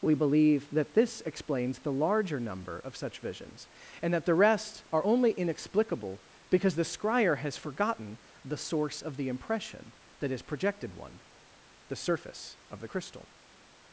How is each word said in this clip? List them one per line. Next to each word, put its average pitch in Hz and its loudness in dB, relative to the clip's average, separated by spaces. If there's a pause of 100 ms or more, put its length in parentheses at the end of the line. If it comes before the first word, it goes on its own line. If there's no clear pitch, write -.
We 160 4
believe 151 6
that 147 0
this 233 4
explains 127 -2
the 147 -4
larger 160 2
number 92 -6
of - -12
such 123 -8
visions, - -10 (340)
and 170 0
that 165 0
the 175 4
rest 202 4
are 160 2
only 233 4
inexplicable 160 -2 (300)
because 185 4
the 165 2
scryer 208 2
has 139 -4
forgotten 135 -4 (280)
the 139 -4
source 151 -2
of 143 -8
the 131 -2
impression - -6 (280)
that 139 -2
is 127 -4
projected 147 -4
one - -16 (680)
the - -6
surface - -4 (120)
of 101 -12
the 113 -10
crystal. - -8 (640)